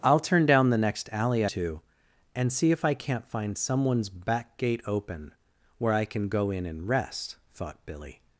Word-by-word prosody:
"I'll 145 - +7
turn 170 +1 +4
down 135 -3 +7
the 120 - +3
next 110 -1 -1
alley 110 +1 +1
to 85 -5 -4 0.5
and 125 0 0
see 160 +6 +3
if 165 0 +1
I 150 -2 +3
can't 130 -4 -5
find 105 -3 -5
someone's 130 -5 +1
back 115 +5 -4
gate 120 -2 -1
open 95 -8 -5 0.5
where 115 -2 +1
I 110 0 +2
can 105 -2 -4
go 100 -1 0
in 90 -2 -4
and 80 +2 -9
rest," 130 +1 -2 0.2
thought - - -11
Billy. 75 -4 -14
115 Hz, 185 wpm, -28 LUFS, 100-125 Hz, 0.5 s, I'll